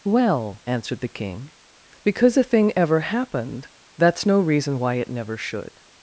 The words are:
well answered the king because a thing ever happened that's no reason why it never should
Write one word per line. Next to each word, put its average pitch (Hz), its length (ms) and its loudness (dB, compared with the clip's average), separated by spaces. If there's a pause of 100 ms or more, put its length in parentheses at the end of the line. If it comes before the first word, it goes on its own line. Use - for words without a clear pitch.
well 175 600 0
answered 120 360 -4
the 120 80 -4
king 107 420 -8 (520)
because 226 340 4
a 262 60 4
thing 214 340 4
ever 160 240 2
happened 147 640 -6 (300)
that's 170 280 2
no 202 140 4
reason 147 400 0
why 123 160 -2
it 123 140 -4
never 113 280 -8
should - 460 -10 (200)